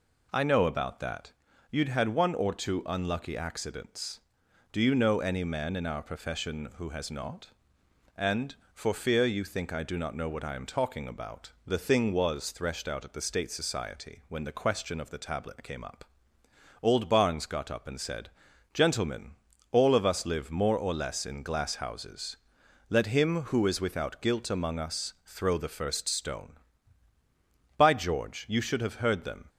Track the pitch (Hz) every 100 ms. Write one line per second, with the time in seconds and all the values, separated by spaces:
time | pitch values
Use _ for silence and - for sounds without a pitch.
0 | _ _ _ 123 143 131 85 71 65 -
1 | 64 50 - _ _ _ _ 143 143 127
2 | 110 123 180 - 101 95 - 92 - 92
3 | 90 85 - 65 82 - - 67 50 -
4 | - - _ _ _ _ _ 104 120 135
5 | 113 104 95 92 85 78 78 92 85 76
6 | - 78 - 78 87 78 73 - 82 76
7 | - 73 65 180 - _ _ _ _ _
8 | _ - 98 104 139 - _ - 110 101
9 | - 117 123 101 95 95 87 82 78 90
10 | 78 67 80 76 78 65 65 - 127 76
11 | 64 58 57 55 - _ - 90 - 131
12 | 113 90 87 73 - - 87 87 - 67
13 | 67 76 - 92 76 - - 67 55 50
14 | - - _ 80 76 - 113 101 - 80
15 | 73 73 - 73 - - - 65 50 -
16 | - _ _ _ _ _ - - 113 123
17 | 92 110 95 80 - 76 - 64 - 67
18 | - 58 - _ _ _ _ - 160 123
19 | 85 58 55 - _ _ _ 120 135 127
20 | 95 90 85 80 69 82 104 110 92 82
21 | 67 - - 71 71 80 71 - 64 57
22 | 50 50 - - _ _ _ _ _ 113
23 | 110 135 156 170 131 127 101 87 92 85
24 | 69 - 117 120 - 92 85 82 80 -
25 | - - - - 95 85 78 - 73 -
26 | - - 78 58 50 - _ _ _ _
27 | _ _ _ _ _ _ _ - 151 131
28 | 90 73 53 - - 113 - 127 113 -
29 | 120 98 73 50 -